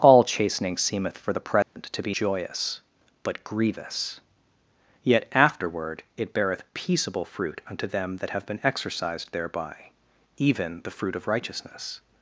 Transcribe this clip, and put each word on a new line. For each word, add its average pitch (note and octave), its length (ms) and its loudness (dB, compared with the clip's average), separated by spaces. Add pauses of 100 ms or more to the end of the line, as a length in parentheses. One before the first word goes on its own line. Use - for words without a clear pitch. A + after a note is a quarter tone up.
All C3 220 10
chastening G2 540 -2
seemeth F#2+ 420 -2
for - 120 -4
the F#2+ 80 -2
present - 440 0 (100)
to - 80 -6
be G2 140 -4
joyous, G2 680 -4 (420)
but - 220 -6
grievous: - 760 -2 (840)
yet A#2 300 4
afterward E2+ 720 2 (120)
it G#2 160 -6
beareth F#2+ 400 0
peaceable G2 540 -2
fruit D#2+ 420 -6
unto G2+ 180 -6
them F#2+ 380 -4
that F#2+ 60 -6
have G2+ 160 -4
been G#2+ 180 -8
exercised E2+ 720 -2
thereby, E2 580 -6 (460)
even F#2+ 480 0
the G2 100 -10
fruit F#2+ 200 -4
of F2+ 120 -6
righteousness. - 720 -6 (220)